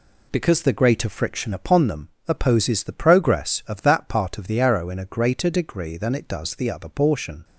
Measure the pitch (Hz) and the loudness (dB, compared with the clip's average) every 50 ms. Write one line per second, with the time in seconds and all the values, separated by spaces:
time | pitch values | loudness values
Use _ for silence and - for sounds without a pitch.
0 | _ _ _ _ _ _ - 117 - - 170 - - 143 107 - 135 123 117 - | _ _ _ _ _ _ -6 0 2 2 2 4 2 0 2 4 4 4 4 2
1 | - 104 - - 123 - - - - 113 98 92 - - 180 180 151 110 80 76 | 0 -6 -4 -4 -4 -4 -4 -8 -6 -6 -6 -6 0 2 4 4 4 2 0 -6
2 | 73 - _ _ _ - 123 - - 135 120 113 - - 113 - - - - - | -10 -16 _ _ _ -4 -2 0 2 2 4 2 2 0 -2 -2 -4 -8 -10 0
3 | - 160 175 190 170 135 101 73 - - - - - - 107 - - 143 156 - | 4 6 6 6 6 2 0 0 -2 -6 -8 -8 -6 -10 -10 0 2 2 2 2
4 | - _ - 113 95 90 - - 90 95 110 117 131 131 113 90 85 90 92 92 | -2 _ -2 -2 -2 -2 -6 -10 -6 -4 0 2 2 2 2 0 -2 -4 -6 -8
5 | 95 - - 113 117 123 127 - - 175 165 180 160 - - 98 85 80 82 85 | -8 -8 -4 -2 0 0 0 0 -2 -2 -2 -2 -4 -4 -8 -8 -8 -8 -6 -6
6 | 104 117 127 - - _ 98 76 80 - - - 127 117 82 78 - 78 _ - | -4 -4 -4 -6 -6 _ -8 -6 -6 -10 -8 -4 -4 -4 -4 -6 -10 -12 _ 0
7 | 143 156 151 - - - 78 78 80 _ _ | 2 2 2 0 -4 -12 -12 -16 -18 _ _